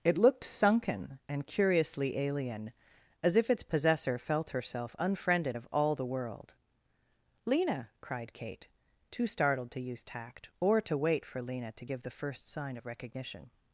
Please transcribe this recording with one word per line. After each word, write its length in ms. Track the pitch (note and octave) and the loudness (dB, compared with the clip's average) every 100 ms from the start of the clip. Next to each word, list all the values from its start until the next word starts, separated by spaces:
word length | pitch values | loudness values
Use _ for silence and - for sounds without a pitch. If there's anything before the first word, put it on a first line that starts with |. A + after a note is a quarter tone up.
It 140 | E3+ D#3+ | 2 6
looked 260 | A#3 - | 6 6
sunken 760 | - - G#3 A3+ - G#2 D#2+ C3+ - | -2 4 6 4 2 -4 -8 -12 -6
and 160 | C#3+ | -6
curiously 720 | C#3+ - G3 F3 D#3 - C#3 B2 | -2 2 4 6 4 0 -2 0
alien, 560 | C#3 C#3+ B2+ A2 G#2+ _ _ - _ _ | -2 -2 -4 -6 -10 _ _ -20 _ _
as 140 | F3 | 4
if 160 | F#3+ A#3 | 4 4
its 100 | A#3+ | 0
possessor 560 | - D#3 D#3+ D#3+ - B2 | 2 2 4 2 0 -2
felt 320 | - D#3 D#3+ | -2 -2 0
herself 460 | C3+ - A#2+ A#2+ - | -4 -2 -4 -6 -2
unfriended 600 | F#3 G3 - F3 D3 | -2 0 2 2 0
of 120 | A#2 A#2+ | -4 -2
all 240 | D3 D3+ D3 | 0 2 0
the 80 | |
world. 500 | B2+ C3 A#2+ - - - _ _ _ _ _ _ _ _ | -2 -4 -4 -8 -14 -20 _ _ _ _ _ _ _ _
"Lena!" 460 | - G3+ F#4 C#3+ A2+ _ | 0 2 2 -2 -6 _
cried 320 | - B2 A#2 | -8 -8 -8
Kate, 360 | - A2+ - - _ _ _ _ | -10 -10 -10 -18 _ _ _ _
too 160 | - A#3+ | -4 -2
startled 460 | - C#3+ C3+ B2 | 2 2 2 -4
to 80 | C3 | -8
use 240 | B2+ A#2+ | -6 -8
tact 460 | - A#2+ A#2 - - _ | -8 -10 -12 -16 -20 _
or 200 | F#3 A3 | 2 2
to 160 | - D3 | 2 0
wait 280 | D#3 D#3+ | 2 0
for 180 | - C3 | -2 -8
Lena 300 | B2 B2+ A#2 | -6 -6 -6
to 120 | - | -10
give 200 | B2 C3 | -8 -8
the 80 | A#2+ | -8
first 360 | - C#3+ C3 - | -6 -6 -6 -8
sign 300 | D#3 C#3 | -6 -6
of 100 | B2 | -8
recognition. 680 | A#2+ A#2 A#2+ C3 B2+ F2+ F#2+ _ _ | -10 -10 -10 -10 -10 -12 -16 _ _